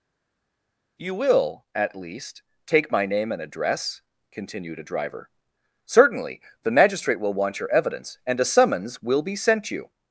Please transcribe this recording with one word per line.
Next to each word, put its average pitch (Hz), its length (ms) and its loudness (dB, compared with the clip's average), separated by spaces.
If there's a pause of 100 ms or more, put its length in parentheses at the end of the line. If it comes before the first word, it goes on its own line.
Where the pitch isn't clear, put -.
(960)
"You 180 160 -8
will, 151 500 2 (100)
at 104 220 -2
least, 92 460 -12 (240)
take 160 240 0
my 101 160 0
name 104 240 -2
and 95 100 -4
address?" 78 600 -4 (300)
continued 90 480 -10
a 78 40 -12
driver. 73 460 -8 (560)
"Certainly. 151 560 4 (200)
The 113 80 0
magistrate 151 480 4
will 101 160 -2
want 98 240 -2
your 92 120 -6
evidence, 135 540 -2
and 127 160 -2
a 127 40 4
summons 123 580 2
will 127 180 0
be 190 140 -8
sent 220 360 0
you." 85 200 -8 (200)